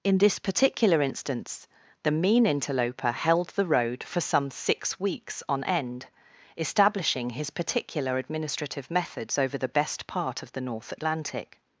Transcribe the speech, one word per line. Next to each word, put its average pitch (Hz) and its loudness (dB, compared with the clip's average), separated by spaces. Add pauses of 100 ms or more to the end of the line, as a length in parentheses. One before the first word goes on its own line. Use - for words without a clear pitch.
In 196 4
this 196 4
particular 196 4
instance 123 -4 (340)
the - 2
mean 190 4
interloper 127 0
held 170 2
the 196 0
road 123 0
for - -4
some 139 0
six - -4
weeks - -6
on 139 0
end, 127 -4 (500)
establishing 165 2
his 139 -6
particular - -2
administrative 147 -6
methods 165 -2
over 135 0
the 131 -2
best - -2
part 156 -4
of 120 -14
the 131 -6
North 120 -6
Atlantic. 156 -4 (200)